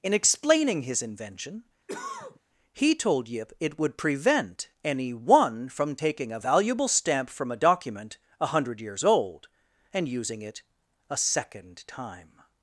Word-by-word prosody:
In 190 +2 -1
explaining 280 - +4
his 125 -1 -2
invention, 110 - -12 1.1
he 305 +3 +3
told 130 - -1
yip 115 -2 -9
it 155 -1 -5
would 150 -1 -2
prevent 140 - 0 0.2
any 130 -4 -3
one 120 +1 +4
from 145 +1 -4
taking 140 -3 -4
a 115 - -7
valuable 250 - +1
stamp 135 - +2
from 125 -1 -7
a - - -5
document 125 - +1 0.2
a - - 0
hundred 130 -8 -2
years 105 - -7
old 220 - +2 0.4
and 185 -6 -2
using 115 -3 -6
it 105 0 -13 0.5
a - - -6
second 90 -4 -2
time. - - -15
135 Hz, 145 wpm, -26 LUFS, 115-180 Hz, 1.1 s, explaining